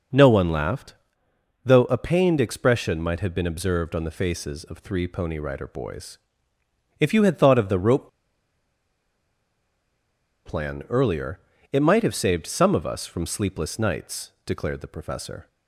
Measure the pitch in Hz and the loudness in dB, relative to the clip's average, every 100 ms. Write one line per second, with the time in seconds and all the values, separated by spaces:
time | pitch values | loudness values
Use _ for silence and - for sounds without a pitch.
0 | _ 131 139 107 87 78 76 127 - _ | _ 6 8 8 4 0 -2 -4 -10 _
1 | _ _ _ _ _ _ 120 127 123 127 | _ _ _ _ _ _ 4 4 6 -2
2 | - 175 180 156 110 - 131 120 - 80 | 0 2 2 2 0 0 0 0 -2 -4
3 | 85 85 101 87 87 80 92 87 82 85 | -2 -2 -4 -2 -4 -4 -2 -2 -2 -4
4 | 80 - 92 85 78 73 - 82 - 95 | -6 -4 -4 -4 -8 -12 -14 -18 -8 -6
5 | 87 - 85 78 73 67 - 69 55 50 | -4 -4 -6 -6 -6 -8 -10 -10 -10 -12
6 | - - _ _ _ _ _ _ _ _ | -16 -20 _ _ _ _ _ _ _ _
7 | 151 220 202 147 139 123 98 95 101 135 | 0 4 4 6 6 6 2 0 2 2
8 | - _ _ _ _ _ _ _ _ _ | 0 _ _ _ _ _ _ _ _ _
9 | _ _ _ _ _ _ _ _ _ _ | _ _ _ _ _ _ _ _ _ _
10 | _ _ _ _ - 82 73 71 - 120 | _ _ _ _ -8 -6 -6 -8 -4 -2
11 | 127 80 67 90 _ _ _ 139 151 220 | 0 -2 -6 -12 _ _ _ 0 2 2
12 | 185 - 101 87 - - 190 127 76 57 | 0 -2 -2 -2 -4 0 2 2 -2 -8
13 | - - 82 - 98 - 78 - 110 65 | -8 -8 -6 -4 -4 -4 -6 -2 -2 -2
14 | - - - _ - 92 82 69 67 - | -8 -14 -14 _ -8 -6 -6 -8 -10 -14
15 | - 64 - 50 - _ | -10 -10 -10 -14 -18 _